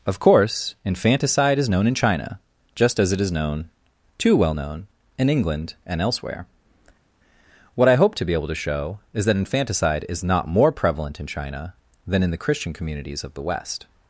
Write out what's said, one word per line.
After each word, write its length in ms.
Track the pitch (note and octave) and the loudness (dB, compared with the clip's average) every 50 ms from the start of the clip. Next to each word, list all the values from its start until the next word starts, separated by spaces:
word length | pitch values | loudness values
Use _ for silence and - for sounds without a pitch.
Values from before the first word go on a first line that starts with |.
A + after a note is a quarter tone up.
| _ | _
Of 120 | - F#2+ | -4 -4
course 580 | - - F#3+ G3 A#2 G2 A2 - - - - - _ _ | 4 6 6 8 8 6 2 -2 -8 -8 -10 -12 _ _
infanticide 760 | G2 F#2 - - A2+ B2+ C#3 D#3 C3+ - D#3+ C#3 C#3+ C#3 C#3 | -4 -4 2 2 2 2 2 0 0 0 2 2 2 2 2
is 100 | C#3 A#2 | 2 2
known 160 | F#2 F#2 G2+ | 2 2 2
in 80 | A#2 C3 | 2 2
China, 460 | - - A2 F#2 D2 A#1 - - - _ _ _ _ _ _ _ | 2 0 0 0 0 -4 -10 -14 -16 _ _ _ _ _ _ _
just 240 | - A#2 A#2+ - - | 2 2 2 4 2
as 120 | G2+ F2+ | 2 2
it 100 | G2 F#2 | 2 0
is 100 | G2+ F#2+ | 0 -2
known, 380 | E2+ D#2 D#2 D2+ D2+ D#2 E2 E2 _ _ _ _ _ _ _ _ _ | -2 -2 -2 -2 -2 -4 -6 -10 _ _ _ _ _ _ _ _ _
too 180 | - - A3+ A3 | 0 2 4 4
well 200 | C3+ F2+ D#2+ | 4 4 2
known, 340 | D2+ D2+ C#2+ D2 D2+ D#2+ F#2+ _ _ _ _ _ _ - | 0 -2 -6 -8 -8 -12 -14 _ _ _ _ _ _ -2
in 100 | C3 C3+ | 0 0
England 460 | D3+ C#3+ G2 E2 D2+ D2 E2 - - _ _ | 2 0 0 0 -2 -4 -6 -10 -12 _ _
and 160 | - F2+ D#2+ | -6 -4 -2
elsewhere. 460 | F2+ A2+ - - - B1 C2 - - _ _ _ _ _ _ _ _ _ _ _ _ _ _ _ _ _ _ _ _ _ _ _ _ _ _ | -2 -2 -4 -4 -8 -10 -10 -10 -12 _ _ _ _ _ _ _ _ _ _ _ _ _ _ _ _ _ _ _ _ _ _ _ _ _ _
What 160 | A#2+ B2 B2+ | 4 6 6
I 60 | B2+ | 6
hope 180 | B2+ F#3 G#3 - | 6 4 2 2
to 100 | - F#2 | -2 -2
be 80 | E2 E2+ | 0 0
able 140 | D#2+ D2 | 0 0
to 160 | D2+ D#2+ - - | -2 -6 -4 -4
show 360 | - C#2+ D2 D2 D#2+ G2+ G#2+ _ _ - | -4 -2 -2 -4 -6 -8 -10 _ _ -6
is 100 | A2+ G2 | -2 0
that 120 | A2 G#2 | 2 2
infanticide 680 | G2 F#2+ - - C3+ C#3 A2+ G2 - F2+ D#2+ D2+ D2+ - | 2 0 0 -2 -2 -2 -2 -2 0 0 0 0 -2 -4
is 160 | - F2 D#2 - | -6 -8 -4 0
not 240 | F2 F#2 F2 - | 0 0 0 0
more 240 | D2+ E2 G2+ C3+ D#3+ | 0 2 4 4 4
prevalent 480 | D3 - - F2 D2+ D2+ D2+ D2 D2+ - | 2 2 0 0 0 0 -6 -8 -8 -10
in 60 | D2+ | -12
China 480 | - - D#2 D2 C#2+ C#2 C#2 D#2 F2 - _ _ _ _ _ _ | -10 -8 -8 -8 -8 -8 -10 -10 -12 -14 _ _ _ _ _ _
than 160 | F2 F#2 F#2+ | -2 0 0
in 80 | F#2 F2 | 2 0
the 140 | E2+ E2 - | -2 -2 -2
Christian 280 | - D3 - - E2+ | -2 -2 -2 -4 -8
communities 520 | D2+ - E2 D#2 D2+ D2 C#2 D2 C#2+ - - | -8 -6 -6 -6 -6 -8 -8 -10 -10 -10 -10
of 100 | C#2 C#2 | -12 -12
the 80 | C#2+ | -8
West. 460 | C#2 E2+ F2+ - - - - - - _ _ _ _ | -6 -4 -4 -4 -6 -10 -12 -12 -14 _ _ _ _